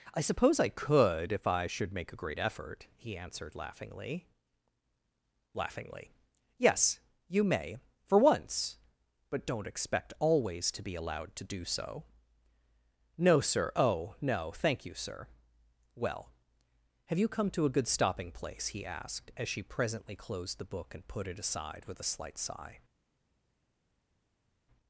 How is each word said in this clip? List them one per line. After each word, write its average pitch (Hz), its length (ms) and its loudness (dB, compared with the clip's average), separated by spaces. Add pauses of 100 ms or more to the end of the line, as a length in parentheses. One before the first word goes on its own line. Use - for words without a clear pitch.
(120)
"I 160 80 0
suppose 262 380 4
I 117 100 4
could 101 640 4
if 101 160 -2
I 90 200 2
should 92 260 -4
make 90 180 -6
a - 100 -12
great 80 180 -6
effort," - 560 -6
he 107 220 -10
answered 85 360 -10
laughingly 104 720 -10 (1300)
laughingly. - 580 -8 (460)
"Yes, - 440 4 (260)
you 196 160 2
may, 110 340 0 (280)
for 196 120 6
once, - 600 4 (500)
but 139 160 -4
don't 113 220 -4
expect - 520 -2
always 120 520 4
to - 120 -10
be 92 120 -4
allowed 80 400 -6
to 95 100 -8
do 92 200 -6
so." - 400 -6 (1120)
"No, 165 240 8
sir, - 340 0
oh, 98 460 2
no. 98 300 -2
Thank - 340 -2
you, 87 80 -12
sir." - 340 -10 (680)
"Well, - 360 -6 (760)
have 165 100 0
you 208 100 4
come 214 240 0
to 160 140 2
a 135 100 2
good 131 120 4
stopping 92 440 0
place?" - 380 -8
he - 160 -6
asked, - 520 -10
as 120 120 -4
she 104 140 -4
presently 110 520 -4
closed - 440 -8
the 98 60 -6
book - 280 -8
and 95 140 -14
put 98 200 -6
it 87 120 -8
aside - 480 -6
with 92 120 -10
a - 140 -4
slight - 240 -10
sigh. - 420 -8 (2000)